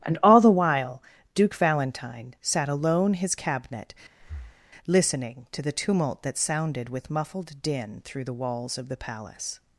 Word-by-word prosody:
And 160 Hz, +2 st, -2 dB
all 215 Hz, +4 st, +11 dB
the 230 Hz, -2 st, +9 dB
while 135 Hz, -8 st, +1 dB, 0.3 s
Duke 205 Hz, +1 st, +3 dB
Valentine 125 Hz, -7 st, -2 dB
sat 155 Hz, -6 st, 0 dB
alone 165 Hz, +7 st, +1 dB
his 190 Hz, -1 st, -1 dB
cabinet, -, -, -7 dB, 0.9 s
listening 130 Hz, -9 st, +1 dB
to 155 Hz, -, -7 dB
the 150 Hz, 0 st, -3 dB
tumult 170 Hz, -4 st, -1 dB
that 135 Hz, -2 st, -5 dB
sounded 155 Hz, -6 st, -2 dB
with 130 Hz, +3 st, -10 dB
muffled 155 Hz, -1 st, -7 dB
din 125 Hz, -9 st, -5 dB
through 135 Hz, -1 st, -9 dB
the 130 Hz, -, -7 dB
walls 125 Hz, 0 st, -6 dB
of 130 Hz, -1 st, -11 dB
the 130 Hz, -, -7 dB
palace. 110 Hz, -4 st, -10 dB
145 Hz, 155 wpm, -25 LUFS, 125-170 Hz, 0.9 s, all